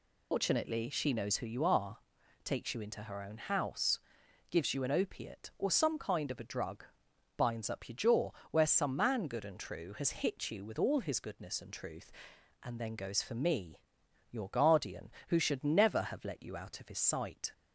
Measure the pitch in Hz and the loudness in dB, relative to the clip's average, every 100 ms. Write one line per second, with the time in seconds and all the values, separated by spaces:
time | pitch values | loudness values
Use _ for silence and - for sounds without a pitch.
0 | _ _ _ 269 - 127 - 113 117 - | _ _ _ -2 2 2 2 -2 -2 0
1 | 151 117 104 - 113 120 165 151 98 107 | 0 0 0 -2 -2 0 2 2 2 -10
2 | _ _ _ _ - 131 - 117 104 110 | _ _ _ _ -4 -4 -2 -6 -6 -8
3 | 104 101 98 110 - 196 107 - - - | -6 -6 -6 -8 -2 -2 -2 -2 -2 -4
4 | _ - _ _ _ 175 139 139 127 151 | _ -20 _ _ _ 0 2 -2 0 2
5 | 196 - - - - - 196 - 311 311 | 0 -4 -12 -12 -18 -4 0 4 2 2
6 | - 175 143 123 117 127 95 104 - _ | 0 0 0 -6 -4 -4 -4 -6 -16 _
7 | _ _ _ - 127 113 - - - 120 | _ _ _ 0 2 2 -4 -6 -6 0
8 | 226 208 101 - - 160 156 - 143 135 | 4 4 4 -6 0 4 4 4 4 2
9 | 220 262 156 117 101 95 - 80 87 104 | 2 2 0 -4 -6 -10 -8 -6 -6 -4
10 | 139 - - - - 104 104 113 214 294 | -4 0 -2 -2 -6 -6 -6 0 2 2
11 | 175 127 110 - 90 - 95 - 87 80 | 0 -4 -4 -10 -8 -8 -8 -10 -10 -10
12 | - - - - _ _ 123 117 113 113 | -14 -18 -18 -20 _ _ -8 -4 -4 -4
13 | 98 101 - 117 160 131 87 - _ _ | -2 -2 -2 0 2 2 -2 -14 _ _
14 | _ _ _ 120 95 123 151 156 107 87 | _ _ _ -6 -2 4 6 6 4 -8
15 | 90 - - 170 - 131 147 170 214 135 | -12 -16 0 2 2 0 4 6 6 4
16 | 95 95 101 90 87 90 95 - - 101 | 0 -4 -6 -8 -8 -8 -8 -12 -8 0
17 | - 139 104 - - - _ | 0 2 -2 -4 -10 -10 _